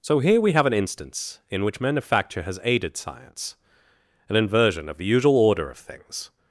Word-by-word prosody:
So 150 - +2
here 200 - +4
we 210 -3 +3
have 150 -2 +4
an 135 - +2
instance 90 - -5
in 100 0 -3
which 105 - -3
manufacture 135 0 -1
has 95 0 -9
aided 120 0 -1
science - - -10 0.7
an 105 - -2
inversion 110 -7 +2
of - - -11
the 90 - -9
usual 125 +6 +4
order 110 -2 +3
of - - -18
things. - - -12
110 Hz, 185 wpm, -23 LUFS, 100-140 Hz, 0.7 s, here